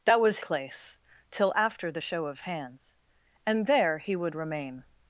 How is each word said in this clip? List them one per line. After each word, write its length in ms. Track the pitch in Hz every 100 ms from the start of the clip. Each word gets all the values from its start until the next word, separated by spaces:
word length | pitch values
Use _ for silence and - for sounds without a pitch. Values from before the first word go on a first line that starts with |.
That 140 | - 226
was 200 | 220 208
place 600 | - 151 135 - - - _ - _
till 220 | - 196 -
after 340 | 220 - 170
the 120 | 160
show 260 | - 175 151
of 140 | 135
hands, 560 | 185 165 131 131 - _ _ _ _ _ -
and 200 | 220 214
there 320 | 277 175 156
he 180 | - 185
would 180 | 170
remain. 500 | 151 160 151 135 127 - _